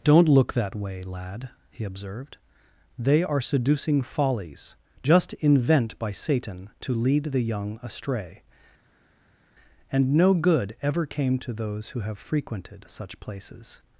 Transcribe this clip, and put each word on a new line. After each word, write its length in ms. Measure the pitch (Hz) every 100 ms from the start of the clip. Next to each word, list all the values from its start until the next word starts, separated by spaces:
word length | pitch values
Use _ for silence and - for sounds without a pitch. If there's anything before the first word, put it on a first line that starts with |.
"Don't 240 | - 156 160
look 260 | 135 123
that 220 | 120 101
way, 280 | 107 101 95
lad," 460 | 92 92 92 104 127 _ _
he 140 | -
observed; 540 | 104 95 98 107 139 - _ _ _ _ _ -
"they 260 | 120 151
are 180 | 175 143
seducing 600 | - 139 123 147 - 143
follies, 760 | 127 - 135 120 85 69 - - _ _
just 300 | 131 175 -
invent 640 | - 151 143 120 156 113 -
by 120 | 107
Satan 580 | 101 - 131 - 90 98 _
to 120 | -
lead 320 | 117 123 147
the 160 | 143 131
young 380 | 113 107 101 110
astray, 580 | - - - 120 87 101 _ _ _ _ _ _ _ _ _ _ _ _ _ _ _
and 220 | 135 131
no 200 | 147 190
good 420 | 185 180 151 101 -
ever 240 | 143 156
came 320 | 156 - 131 127
to 140 | -
those 360 | 110 107 104 -
who 100 | 123
have 180 | 107 104
frequented 680 | - 151 - 104 - 95 -
such 320 | - 98 -
places. 640 | - 98 - 101 113 - _